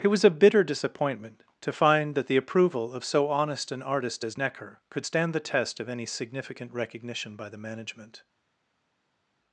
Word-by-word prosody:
It - - +6
was 210 0 +2
a 210 - +10
bitter 205 +6 +7
disappointment 135 - -4 0.2
to - - -4
find 150 -2 +4
that 140 -3 0
the 135 - 0
approval 130 -5 +2
of 125 -1 -9
so 145 +1 +2
honest 145 -2 -1
an 130 -1 -7
artist 130 -4 -3
as 115 +2 -7
Necker 115 -6 -5
could 145 - -5
stand 165 0 0
the 160 - 0
test - - -2
of - - -8
any 120 -2 -7
significant 125 +2 -8
recognition 115 -2 -7
by 105 0 -11
the 110 - -17
management. 110 0 -13
130 Hz, 175 wpm, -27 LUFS, 115-150 Hz, 0.2 s, a